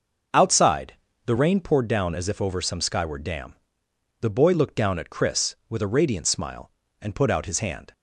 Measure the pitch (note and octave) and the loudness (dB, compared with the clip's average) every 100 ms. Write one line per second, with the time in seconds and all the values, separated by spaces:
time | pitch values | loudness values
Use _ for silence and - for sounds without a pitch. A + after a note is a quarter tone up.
0 | _ _ _ C#3 F#3 - D#3+ D2 C2 _ | _ _ _ 4 4 6 4 2 -6 _
1 | _ _ - A#2 D#3 G3 - D3 A2+ A2 | _ _ -2 2 4 2 2 0 2 0
2 | F2+ E2 F2+ G2+ G2 F2+ - F2 - G2+ | 0 -2 -4 -2 -2 -2 -6 -6 -4 -4
3 | E2 C#2+ D#2 D#2 B1 - _ _ _ _ | -4 -6 -8 -8 -10 -18 _ _ _ _
4 | _ _ A2+ G2 E3 F3+ C3+ - G#2 F2 | _ _ -4 4 4 4 0 0 0 0
5 | C#2+ - B2+ - - - _ A2+ G#2 B2 | -6 -2 -2 0 -6 -8 _ -4 0 2
6 | E3 F#2+ C#2+ - D2 B1 - _ _ _ | 0 0 -4 -4 -6 -10 -18 _ _ _
7 | G#2+ - C3+ E2+ F2 F2+ G#2 A#1+ - _ | -10 -2 0 0 -2 -6 -6 -8 -14 _